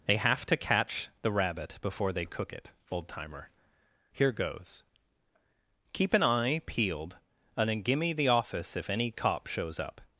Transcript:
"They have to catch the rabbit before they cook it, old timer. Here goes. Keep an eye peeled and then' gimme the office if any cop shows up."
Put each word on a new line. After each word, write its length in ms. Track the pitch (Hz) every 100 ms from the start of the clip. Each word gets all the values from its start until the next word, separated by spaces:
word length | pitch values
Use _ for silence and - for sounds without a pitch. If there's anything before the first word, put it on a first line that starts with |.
"They 120 | - 104
have 280 | 120 131 -
to 100 | 160
catch 520 | - 110 113 - - _
the 100 | 113
rabbit 480 | 104 92 80 76 -
before 300 | 101 - 98
they 140 | 90
cook 280 | 85 - 95
it, 200 | 82 - _ _
old 180 | 90 85
timer. 420 | - 78 73 - _ _ _ _ _ _
Here 200 | - 135
goes. 520 | 107 87 69 90 - _ _ _ _ _ _ _ _ _ _ _
Keep 200 | - 185
an 100 | 214
eye 380 | 151 120 120 160 -
peeled 520 | - 101 78 82 - _ _ _ -
and 120 | 110
then' 120 | 110
gimme 320 | 98 143 170
the 140 | 156 135
office 480 | 120 - 90 82 90
if 140 | 85
any 220 | 104 120
cop 360 | - 110 85 -
shows 320 | - 82 80
up." 220 | 76 - -